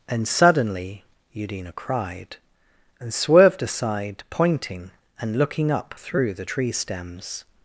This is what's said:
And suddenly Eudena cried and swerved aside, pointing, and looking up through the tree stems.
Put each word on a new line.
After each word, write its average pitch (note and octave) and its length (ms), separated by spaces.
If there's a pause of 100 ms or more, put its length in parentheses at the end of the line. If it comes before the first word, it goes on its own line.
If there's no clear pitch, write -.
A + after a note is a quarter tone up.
And A2+ 200
suddenly G#2 760 (260)
Eudena G2 400
cried F#2 680 (640)
and A#2 140
swerved F3+ 500
aside, G#2 680
pointing, A2+ 640 (280)
and A2 180
looking D3+ 340
up - 240
through B2 400
the F#2+ 100
tree A#2+ 300
stems. F2+ 760 (180)